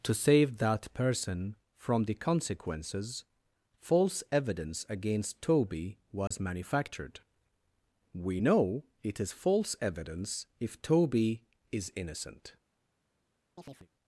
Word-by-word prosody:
To 110 - +2
save 145 +2 +7
that 110 -1 +1
person 105 -6 -1 0.2
from 115 -2 +1
the 110 0 -2
consequences, 105 - -3 0.6
false 185 +2 +3
evidence 95 - -1
against 105 +1 -2
Toby 100 - +1
was 100 0 -3
manufactured. 95 +9 -4 0.9
We 90 +1 -4
know 105 +6 +4 0.2
it 105 -1 -5
is 100 - -2
false 200 +3 +2
evidence 85 +2 -4
if 110 -2 -6
Toby 120 -9 +4 0.3
is 105 -6 -3
innocent. 85 -5 -8
110 Hz, 100 wpm, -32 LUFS, 95-130 Hz, 0.9 s, save